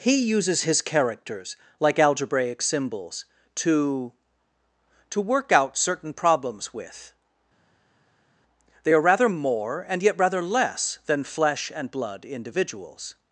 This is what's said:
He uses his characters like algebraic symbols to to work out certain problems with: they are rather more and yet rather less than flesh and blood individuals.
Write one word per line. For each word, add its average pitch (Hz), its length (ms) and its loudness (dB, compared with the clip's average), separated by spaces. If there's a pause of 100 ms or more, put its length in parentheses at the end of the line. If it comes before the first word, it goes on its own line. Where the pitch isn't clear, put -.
He 269 240 2
uses 190 380 0
his 156 180 2
characters 117 760 -2 (220)
like 151 200 2
algebraic 139 640 2
symbols 113 640 -6 (280)
to 143 600 0 (1000)
to 202 100 0
work 254 300 0
out 139 260 4
certain 156 360 -4
problems 135 600 0
with: - 400 -14 (1700)
they 160 100 4
are 156 80 6
rather 196 260 4
more 143 640 -2
and 185 140 -4
yet 196 160 4
rather 185 240 2
less 185 640 -2
than 143 180 0
flesh 151 500 -2
and 139 160 -8
blood 107 360 -8
individuals. 123 880 -8 (160)